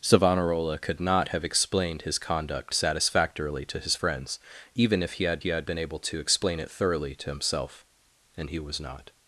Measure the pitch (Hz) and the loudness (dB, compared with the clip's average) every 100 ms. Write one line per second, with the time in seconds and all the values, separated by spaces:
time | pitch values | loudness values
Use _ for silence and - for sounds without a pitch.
0 | - 104 92 92 85 82 80 78 - 80 | 8 8 8 6 4 2 0 -2 -4 -2
1 | 90 92 - 85 82 - - 98 87 80 | 4 4 4 -2 0 0 2 0 0 -4
2 | - - - 80 76 69 - - 80 78 | -4 -6 -2 -2 -2 -6 -4 -2 0 0
3 | - 92 82 - 73 71 69 80 - - | 2 2 2 -2 -4 -4 -6 -6 -4 -2
4 | 87 69 67 - - - - - 120 98 | -2 -2 -6 -12 -12 -20 -8 0 4 4
5 | 87 - 87 82 87 82 78 82 80 78 | 0 0 0 0 -2 -2 -2 -4 -4 -6
6 | - 80 73 - 95 85 - - 95 82 | -6 -4 0 2 2 -2 -6 -2 0 0
7 | 71 67 - 71 - 78 64 - _ _ | -2 -6 -8 -4 -2 -2 -4 -10 _ _
8 | _ _ _ - 71 82 73 71 71 65 | _ _ _ -10 -6 -6 -6 -8 -8 -12
9 | - _ | -18 _